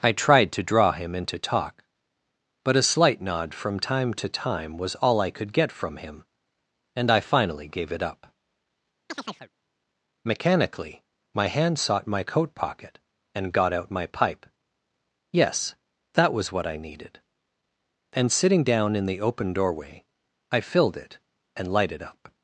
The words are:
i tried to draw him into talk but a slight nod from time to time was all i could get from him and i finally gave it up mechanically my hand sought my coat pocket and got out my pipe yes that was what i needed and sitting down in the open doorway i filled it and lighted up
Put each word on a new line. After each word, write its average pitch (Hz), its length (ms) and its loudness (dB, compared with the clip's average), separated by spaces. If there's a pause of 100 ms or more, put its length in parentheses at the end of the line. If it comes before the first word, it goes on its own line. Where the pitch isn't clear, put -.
i 117 100 4
tried 127 400 6
to 101 100 -2
draw 104 300 4
him 85 200 -6
into 90 240 -6
talk 80 460 -4 (800)
but 131 120 2
a 135 60 4
slight 156 400 2
nod 82 320 -4
from 101 260 -4
time 127 360 -2
to - 120 -6
time 82 500 -6
was 90 180 -4
all 120 260 2
i 95 80 0
could 104 240 -10
get 156 180 2
from 76 260 -8
him 76 260 -14 (720)
and 120 160 2
i 110 80 6
finally 85 480 0
gave 80 240 -6
it 82 100 -4
up - 320 -6 (1900)
mechanically 113 760 0 (320)
my 101 140 2
hand 160 300 0
sought - 280 0
my 101 160 -2
coat 156 320 -2
pocket - 440 -8 (360)
and 95 180 -4
got 92 220 2
out 87 160 -4
my 90 160 -4
pipe - 400 -2 (840)
yes - 440 0 (380)
that 165 200 4
was 104 200 -2
what 90 120 -2
i 80 120 -6
needed 78 420 -14 (960)
and 123 180 2
sitting 185 320 4
down 110 320 2
in 101 120 0
the 95 140 -2
open 107 320 -2
doorway 78 520 -2 (480)
i 123 80 2
filled 127 360 2
it - 220 -16 (380)
and 92 160 -4
lighted 90 280 2
up - 280 -18 (140)